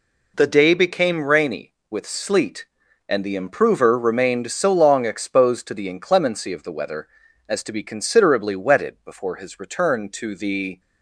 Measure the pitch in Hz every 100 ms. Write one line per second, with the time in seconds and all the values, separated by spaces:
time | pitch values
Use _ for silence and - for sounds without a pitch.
0 | _ _ _ - 147 147 156 170 180 -
1 | 180 170 143 151 147 87 - _ _ 104
2 | - - - 196 104 - - _ _ _
3 | - 101 98 98 92 - 226 190 117 123
4 | 117 117 127 123 120 - 196 185 151 139
5 | 117 - - 131 123 120 - 110 95 92
6 | - 190 139 104 107 85 - 76 71 78
7 | - _ _ _ - 107 - 107 - 107
8 | - 226 190 123 104 95 104 131 73 _
9 | - - 95 82 92 - 95 - 175 120
10 | 101 - 113 92 101 98 95 90 _ _